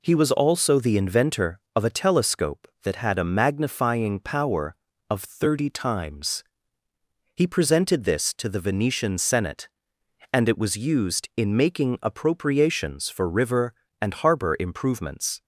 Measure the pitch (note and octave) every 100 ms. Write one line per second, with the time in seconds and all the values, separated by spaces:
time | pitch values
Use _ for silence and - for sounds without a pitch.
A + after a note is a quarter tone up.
0 | - E3 C#3+ - D3 F3 - C#3 A#2+ G#2
1 | G2 G#2+ C#3+ B2+ F2 F2 _ - A2+ -
2 | F#3+ E3+ - - D2+ C#2+ _ _ G2 -
3 | A#2 F#2 F2 F#2+ C3 C#3+ D3 - A#2+ A#2+
4 | A2 G2 - D3 D3 F2 D2+ - _ _
5 | _ G2+ - - D3+ D3+ C#3+ - C3 G#2
6 | D#2+ D2 - - _ _ _ _ _ _
7 | _ _ _ - F3 F#3 D3+ D#3+ F#3 E3
8 | F#2+ D2+ - - A2 F#2+ F#2 F#2+ A#2+ -
9 | G#2+ F2+ - B2 F2+ - - _ _ _
10 | _ _ - C3 A2+ G#2+ G#2 G#2 C3 D3
11 | F#2+ - - - G#2 G#2+ D#3 - C3 A#2+
12 | A2+ - D#3 E3 D3 C#3 D#3 - D2+ C#2
13 | - - F2+ F#2 A#2+ B2 A#2+ _ _ _
14 | G#2 - D#3 D#3+ F2+ - F2+ - C3 A#2+
15 | D2+ C#2 - -